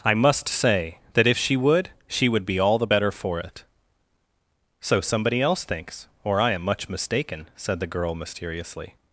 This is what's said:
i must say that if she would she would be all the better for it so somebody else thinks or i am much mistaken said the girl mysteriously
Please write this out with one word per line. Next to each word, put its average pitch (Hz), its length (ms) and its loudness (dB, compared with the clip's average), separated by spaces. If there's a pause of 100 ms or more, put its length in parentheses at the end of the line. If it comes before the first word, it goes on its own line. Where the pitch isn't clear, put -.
i 110 120 4
must 131 340 4
say 92 480 0 (160)
that 117 140 6
if 120 100 4
she - 180 0
would 147 340 2 (180)
she - 200 0
would 110 180 0
be 95 140 -2
all 101 200 4
the 107 140 2
better 104 200 4
for 87 280 -4
it - 260 -12 (1120)
so 101 220 0
somebody 117 400 0
else 165 240 -2
thinks - 420 -10 (160)
or 101 160 0
i 117 140 2
am 90 80 -4
much 98 280 -2
mistaken 95 680 -6
said 92 240 -4
the 87 120 -6
girl 85 220 -2
mysteriously 82 800 -10 (180)